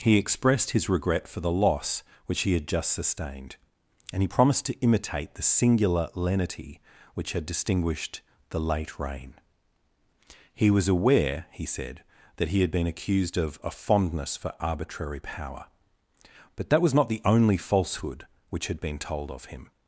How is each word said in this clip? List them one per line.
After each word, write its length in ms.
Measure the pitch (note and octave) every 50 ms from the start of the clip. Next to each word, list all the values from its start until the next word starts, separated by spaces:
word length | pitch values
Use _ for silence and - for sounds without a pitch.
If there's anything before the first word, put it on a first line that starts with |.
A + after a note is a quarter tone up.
| -
He 140 | A2+ G#2+
expressed 540 | G2+ - - - - - C3 C3+ B2+ - -
his 180 | - G#2+ - -
regret 380 | F#2+ E2 - F2+ E2 E2+ -
for 140 | - - G2
the 100 | E2 F2
loss 500 | E2+ F#2 G#2 F#2+ D2+ D2 - - - - - _ - _ _
which 160 | - F#2 -
he 120 | - G2 F2+
had 140 | E2+ D2+
just 240 | - F2+ E2+ D#2+ -
sustained, 640 | - - E2+ - - - E2 C#2+ C2+ C2+ C2+ C2+ - _ _ _ _ _ _ _ _ _ _ -
and 120 | - F#2 G2
he 40 |
promised 400 | F2+ - - B2+ C#3+ C3+ - -
to 120 | - - -
imitate 540 | - A#2 A2+ G2 G#2 - - D2+ D2 - _
the 80 | -
singular 680 | - - - - B2 A#2+ A#2+ A2 G#2 F#2 F2 E2+ E2 - _
lenity 640 | F#2 F2 F2 G2 F#2+ F2+ E2 - - - C#2+ D2 _ _ _ - - - - _
which 180 | - E2+ -
had 120 | - F2+ D#2
distinguished 760 | - F2 - - - F#2+ F#2 E2+ E2 D#2+ - - - - - _ _ _ _ _ _
the 100 | - E2
late 360 | D#2+ D#2+ D#2 D#2 D#2 - - -
reign. 340 | C#2 C#2 C#2 B1+ C2 C2+ C2 - _ _ _ _ _ _ _ _ _ _ _ _ _ _ _ _ _ _ - - _ _ _
He 160 | - A2 G#2
was 160 | G2+ G2+ E2+
aware, 600 | F#2+ F#2 F2 F#2+ B2+ C#3 A2+ D2+ C2+ C#2 D#2 D#2+ _
he 160 | - - D#2+
said, 380 | - - - C2+ B1 C2 C2 _ _ _ _ _ _ _
that 120 | - F2+ D#2
he 120 | F#2 G2
had 100 | F#2 E2
been 160 | F2 F2 E2+
accused 500 | E2+ D#2+ - - - G2 G2 F#2 E2+ -
of 220 | F#2 E2 D2+ C#2+ - -
a 80 | -
fondness 640 | - - - - G#2+ G#2 F#2+ E2+ D#2+ D#2 C#2+ - -
for 160 | - - F2 - _
arbitrary 580 | E2 E2 D#2+ D2+ D#2+ - - - E2 D2 D2 C#2+
power. 480 | - - - - D2+ C2+ C2+ C2+ - _ _ _ _ _ _ _ _ _ _ _ _ - _ - - _ _
But 160 | - - -
that 120 | D3 D#3+
was 120 | F3 D3+ A#2+
not 140 | D3 C#3 A#2
the 120 | A2 G#2+ -
only 320 | G2 A2 A#2 A#2 G#2+ G2
falsehood 680 | F2 - - G#2 G2 F2 - - - - D2 C2 - - _ _ _ _ _
which 180 | - F2 - -
had 100 | F2 D#2
been 200 | - D#2 D2+ C#2+
told 340 | - - D#2 D2 D2 C#2+
of 140 | C#2+ C2 -
him. 240 | - - C2 C2 - _ _ _